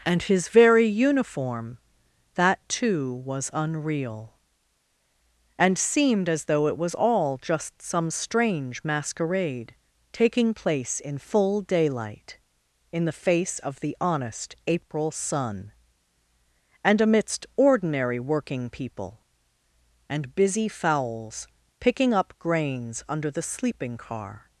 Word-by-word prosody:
And 170 +1 +1
his 190 -5 +2
very 230 0 +9
uniform, 145 - 0 0.6
that 185 +2 +4
too 140 - -1
was 135 0 -5
unreal, 150 -8 -4 1.3
and 185 0 +5
seemed 240 - +3
as 160 -4 -1
though 150 -1 +2
it 150 - -2
was 170 +1 -3
all 205 - +2
just 160 +4 -4
some 170 -2 -1
strange 160 - -1
masquerade 150 -4 -3 0.4
taking 230 -1 +2
place 140 - -2
in 140 0 -8
full 205 - +1
daylight, 150 - -2 0.5
in 170 0 -1
the 160 - -2
face 180 0 0
of 135 -1 -8
the 150 0 -5
honest 150 -11 -3
April 155 -2 -2
sun, 110 - -4 1.1
and 205 +3 +5
amidst 220 -1 +3
ordinary 160 - +3
working 130 -2 -4
people, 110 -6 -10 0.9
and 145 -2 -6
busy 195 +3 +2
fowls 125 - -3 0.3
picking 250 +1 +3
up 190 -4 +1
grains 135 -9 -2
under 150 +1 -3
the 165 +3 -5
sleeping 150 - -4
car. 105 -3 -12
155 Hz, 115 wpm, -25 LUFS, 130-195 Hz, 1.3 s, very